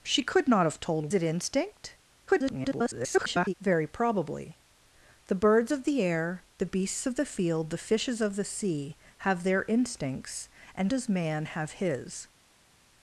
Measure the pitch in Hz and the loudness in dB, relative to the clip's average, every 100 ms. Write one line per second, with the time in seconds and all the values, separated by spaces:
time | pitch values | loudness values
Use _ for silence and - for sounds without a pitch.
0 | - - - 381 277 214 165 - - 156 | 0 0 4 2 6 4 4 0 -2 -2
1 | 151 196 165 170 - 269 392 - - - | 0 0 2 -2 -2 -2 -2 -8 -20 -20
2 | _ _ - 381 269 - 262 - 240 - | _ _ 2 2 2 -2 -4 0 -2 -2
3 | 480 381 - 175 180 180 196 165 156 - | 0 0 2 0 0 0 2 2 2 0
4 | 233 202 160 143 139 - _ _ _ - | 2 2 -2 -6 -10 -16 _ _ _ -20
5 | - - - 190 214 226 233 294 277 277 | -20 -20 -4 2 6 6 4 0 2 2
6 | 185 165 165 180 - - 180 185 190 - | 2 2 -2 -4 -12 -6 -2 0 -2 -2
7 | 262 254 285 - 170 160 160 165 - 220 | -4 -2 -2 0 0 0 -2 -6 0 0
8 | - 226 214 202 190 - 202 151 139 - | 0 -2 -2 -2 -6 -4 -2 -2 -6 -12
9 | - - 196 185 180 190 - 226 247 - | -20 -6 -2 0 2 0 2 0 0 -2
10 | 135 135 - - - - - - 196 262 | -6 -6 -10 -12 -14 -20 -16 -4 -2 0
11 | 233 185 160 156 151 170 156 - 185 127 | 0 0 0 -2 -4 -6 -6 -2 -2 -2
12 | 170 - - _ _ _ _ _ _ _ | -6 -14 -16 _ _ _ _ _ _ _